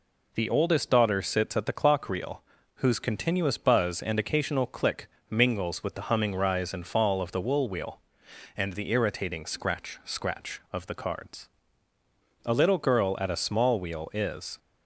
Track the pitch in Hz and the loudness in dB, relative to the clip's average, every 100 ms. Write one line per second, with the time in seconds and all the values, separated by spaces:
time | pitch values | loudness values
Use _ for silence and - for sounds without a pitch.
0 | _ _ _ - 107 120 170 165 - 123 | _ _ _ -4 0 2 2 2 6 6
1 | 113 98 - 107 110 110 110 - 147 147 | 6 4 2 0 2 0 -2 2 4 4
2 | - 92 - - _ _ _ _ 127 117 | 0 -4 -4 -10 _ _ _ _ 0 2
3 | - 107 - 180 156 - - 113 90 87 | -2 -2 -2 0 0 2 4 4 4 -2
4 | - 110 - 151 139 139 127 - 117 - | -2 -2 0 -2 0 -2 -2 0 0 0
5 | - _ _ 110 123 107 87 - 98 - | -14 _ _ 2 4 4 -2 -4 -6 -6
6 | - 113 107 95 95 92 90 92 85 113 | -2 0 0 0 0 0 -2 -6 -2 0
7 | 107 95 90 95 101 143 123 90 - - | 2 0 -2 -4 -2 -2 -2 -4 -8 -12
8 | _ _ - - - - 98 92 92 123 | _ _ -20 -20 -16 -6 -4 -4 -2 2
9 | 110 - 92 82 90 - 95 85 - - | 2 0 -6 -6 -8 -6 -4 -4 -8 -16
10 | - - 95 - - - _ 92 - 95 | -10 -6 -4 -6 -10 -14 _ -10 -8 -6
11 | - 90 - - - _ _ _ _ _ | -6 -6 -10 -18 -20 _ _ _ _ _
12 | _ _ _ _ - 120 175 185 - 120 | _ _ _ _ -2 2 4 4 4 4
13 | 98 98 95 85 - 107 127 110 87 80 | 2 0 -2 -2 -2 2 2 2 -2 -6
14 | 78 104 95 76 - - _ _ | -4 -2 -2 -4 -12 -14 _ _